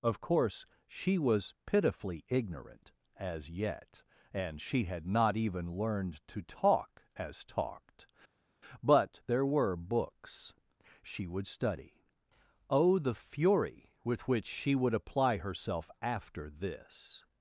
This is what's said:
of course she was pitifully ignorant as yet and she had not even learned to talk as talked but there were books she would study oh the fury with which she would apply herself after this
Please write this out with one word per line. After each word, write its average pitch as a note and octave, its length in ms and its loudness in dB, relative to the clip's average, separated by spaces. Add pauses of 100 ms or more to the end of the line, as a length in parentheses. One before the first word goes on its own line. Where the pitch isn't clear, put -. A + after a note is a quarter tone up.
of A#2 160 2
course D3 460 0 (220)
she - 300 0
was A#2+ 360 2 (120)
pitifully G#2+ 640 0
ignorant D2 640 -4 (240)
as E2 340 -6
yet F#2 520 -6 (300)
and E2+ 280 -4
she B2 240 0
had E2+ 220 -6
not G#2+ 300 4
even F2+ 340 -2
learned F#2+ 580 -4
to G2+ 140 -8
talk - 600 0 (140)
as D2+ 280 -8
talked - 640 -6 (760)
but B2 440 6
there C3 200 2
were B2+ 300 2
books - 760 -4 (500)
she - 240 -8
would F#2+ 200 -4
study - 560 -6 (680)
oh F3 300 4
the C3 160 0
fury D3 760 0 (140)
with A#2+ 240 -2
which A#2+ 180 2
she - 280 0
would B2+ 200 2
apply A#2+ 440 2
herself F2 520 -4 (100)
after G2+ 500 -6
this - 720 -10 (160)